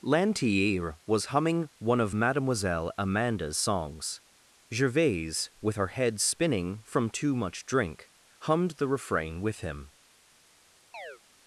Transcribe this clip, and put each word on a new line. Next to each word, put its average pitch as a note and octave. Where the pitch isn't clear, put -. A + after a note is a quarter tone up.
Lantier G#2
was G#2+
humming D#3+
one A#2+
of G#2
Mademoiselle G#2+
Amanda's G2
songs. D#2
Gervaise, A#2
with G#2+
her F#2+
head A#2
spinning G#2+
from A#2
too C#3+
much G2+
drink, G#2
hummed E3
the C#3+
refrain E2+
with G#2+
him. D2